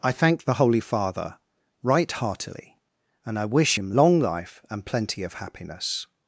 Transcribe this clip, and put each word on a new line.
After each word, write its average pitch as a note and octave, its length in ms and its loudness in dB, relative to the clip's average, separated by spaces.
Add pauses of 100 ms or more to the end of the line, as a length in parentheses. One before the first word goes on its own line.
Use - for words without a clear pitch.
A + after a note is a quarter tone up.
I C3 80 2
thank E3 340 2
the A#2+ 100 2
Holy A#2+ 240 4
Father F#2+ 580 -4 (460)
right C#3+ 280 2
heartily, - 680 -8 (440)
and A2 140 -6
I G#2+ 80 -2
wish C#3 320 2
him G2 240 -2
long E3 240 6
life F2 500 -2
and G#2 160 -8
plenty A2 380 -4
of F2 120 -8
happiness. - 760 -10 (200)